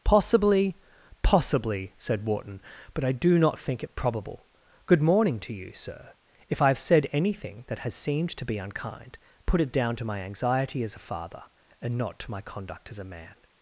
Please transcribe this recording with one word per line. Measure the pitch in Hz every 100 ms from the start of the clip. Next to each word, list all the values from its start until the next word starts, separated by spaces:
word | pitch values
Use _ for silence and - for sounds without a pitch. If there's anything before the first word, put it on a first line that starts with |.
"Possibly; | - 208 - 226 208 196 196 - _ _ _ -
possibly," | - 185 - 135 110 98 95 _
said | - 110
Wharton, | 110 104 101 98 - - -
"but | -
I | 131
do | 131 175 175
not | 156 -
think | - 127
it | -
probable. | - 127 113 101 - _ _ _ _
Good | - 170
morning | 156 196 214 113
to | -
you, | 104 92
sir. | - - - - _ _ _ _
If | -
I | 139
have | 131
said | - 160 139
anything | 143 190 202 95 104 -
that | 110
has | 120
seemed | - - 147 170
to | -
be | 120 107
unkind, | 95 - 113 - 123 - _ _ -
put | 175
it | 139
down | 135 120 117
to |
my | 113 101
anxiety | 95 101 123 131 135 135
as | 110
a | -
father | - 85 82 - - _ _ _
and | 120 120
not | 107 -
to | -
my | 101
conduct | - - 92 87 -
as | 101
a |
man." | 95 85 82 - _ _